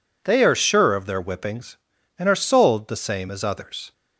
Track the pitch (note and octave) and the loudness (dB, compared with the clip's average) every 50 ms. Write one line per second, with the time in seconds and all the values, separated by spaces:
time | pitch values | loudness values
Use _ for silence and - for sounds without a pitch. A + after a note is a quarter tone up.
0 | _ _ _ _ _ - G#3+ C4+ A#3+ F3 B2+ - - - - G#3 F#3+ B2+ G2+ G2 | _ _ _ _ _ 0 2 4 4 4 4 2 0 2 2 4 4 4 2 0
1 | F#2 G2+ F#2+ F#2+ F2 F#2+ F#2 F2+ - G#2 G#2+ A#2+ B2+ - - _ _ _ _ _ | -4 -4 -6 -4 -4 -6 -8 -6 -6 -8 -8 -8 -12 -16 -20 _ _ _ _ _
2 | _ _ _ - F3+ G3 G3 - - - C4 C4 A3+ C#3+ A2+ G#2 G#2+ - A2 - | _ _ _ -4 0 0 0 0 0 2 4 6 6 4 4 0 -4 -8 -8 -8
3 | - - G#2 F#2+ F#2 F#2+ G2 F#2+ - G#2 F#2+ - - - - - - - _ _ | -4 -6 -4 -4 -6 -8 -8 -4 -4 -4 -4 -4 -10 -14 -14 -14 -14 -16 _ _
4 | _ _ _ | _ _ _